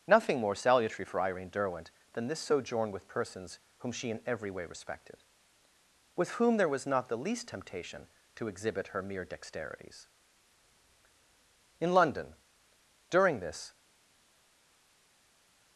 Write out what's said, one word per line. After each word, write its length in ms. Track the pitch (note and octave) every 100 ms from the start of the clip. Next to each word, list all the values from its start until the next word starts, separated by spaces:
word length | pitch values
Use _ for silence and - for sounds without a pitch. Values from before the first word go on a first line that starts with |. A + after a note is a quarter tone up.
| -
Nothing 320 | A3 A3 D3
more 160 | G#2
salutary 500 | G2+ B2 B2+ A2 -
for 160 | F#2 F#2
Irene 280 | F#2+ F2+ F#2
Derwent 420 | G2+ G2+ E2+ E2 _ _
than 140 | A#2 A#2
this 120 | D#3+
sojourn 520 | - D3 A#2+ A#2 A2
with 160 | G2 -
persons 520 | - A2+ G2 F#2 - _ _
whom 120 | B2
she 180 | A2+ B2
in 120 | G#2+
every 260 | - A#2 G#2
way 160 | F#2+ E2+
respected 560 | E2 - C#2+ - - _ _ _ _ _ _ _ _ _ -
with 140 | F3
whom 260 | - A#3 A3+
there 100 | E3+
was 180 | C3+ C#3
not 220 | C3 -
the 80 | A2+
least 320 | E3 A#3 -
temptation 580 | G2+ - F2+ E2 C#2+ - _ _
to 120 | - A2+
exhibit 420 | F#2 A2 F#2+ -
her 120 | G2
mere 240 | F#2+ F#2+
dexterities. 800 | F2+ D2+ - E2+ D2+ - - - - _ _ _ _ _ _ _ _ _ _ _ _ _ _ _ _ _
In 160 | E3+
London, 400 | F3+ D#3+ F2+ C#2 - _ _ _ _ _ _ _
during 320 | F#3 F#3+ B2+
this 320 | E2+ - - _ _ _ _ _ _ _ _ _ _ _ _ _ _ _ _ _ _ _ _